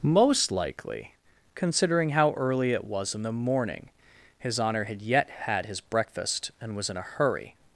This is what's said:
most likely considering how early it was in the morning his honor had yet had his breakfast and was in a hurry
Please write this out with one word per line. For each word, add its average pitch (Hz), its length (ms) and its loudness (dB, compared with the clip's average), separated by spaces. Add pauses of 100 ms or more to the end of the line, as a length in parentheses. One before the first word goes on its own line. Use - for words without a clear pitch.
most 214 480 4
likely 69 600 -6 (440)
considering 170 560 2
how 151 240 4
early 131 380 2
it - 120 -2
was 101 280 -4
in 107 80 -6
the 113 100 -2
morning 120 560 -2 (520)
his 117 200 -4
honor 110 260 0
had 104 180 -10
yet 123 240 2 (180)
had 104 220 -2
his 98 120 -10
breakfast - 720 -2 (100)
and 110 160 -8
was 101 140 -4
in 95 80 -6
a 90 80 -8 (120)
hurry 104 380 0 (200)